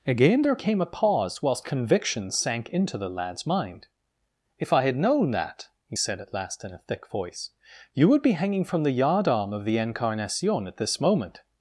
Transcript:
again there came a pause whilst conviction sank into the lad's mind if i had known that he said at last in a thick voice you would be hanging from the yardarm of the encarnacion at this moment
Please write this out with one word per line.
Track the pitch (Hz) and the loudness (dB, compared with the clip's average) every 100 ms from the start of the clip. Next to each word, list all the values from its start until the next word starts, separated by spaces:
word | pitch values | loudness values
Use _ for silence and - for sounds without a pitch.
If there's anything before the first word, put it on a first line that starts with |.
| - | 0
again | 120 139 254 | 4 6 6
there | 294 | 2
came | 262 202 208 | 0 0 0
a | 175 | -2
pause | - - 165 92 - | 0 2 2 -2 -2
whilst | 143 123 | -2 -2
conviction | - 135 117 151 - 117 98 | -2 -4 2 2 2 -6 -4
sank | - 135 117 113 | -4 -2 -4 -4
into | 175 196 104 | -2 -2 -2
the | 95 | -6
lad's | 90 90 87 | -4 -6 -6
mind | 147 190 104 82 - _ _ _ _ _ _ _ | -4 -2 -4 -10 -20 _ _ _ _ _ _ _
if | 151 | 2
i | 147 | 2
had | 135 127 | 4 2
known | 202 294 165 | 2 2 2
that | 101 78 - - _ _ | 0 -2 -8 -20 _ _
he | |
said | 113 - 98 | -6 -4 -6
at | 101 | -6
last | 101 92 - | -8 -8 -10
in | 101 | -12
a | 90 - | -14 -8
thick | 117 - | -8 -6
voice | 107 87 - - _ - - - | -6 -6 -8 -14 _ -20 -20 -8
you | - 165 | 4 6
would | 294 | 6
be | 285 | 4
hanging | 165 196 196 | 2 0 -2
from | 180 175 | -2 0
the | 147 | 0
yardarm | 123 135 185 180 113 101 | 2 2 2 2 0 0
of | 104 | -4
the | 104 113 | 0 0
encarnacion | 113 110 117 107 104 - 190 175 92 | 0 -2 -2 -2 -4 -2 -2 -2 -4
at | - | -6
this | 110 - | -4 0
moment | 147 196 87 - _ _ | 2 2 -2 -12 _ _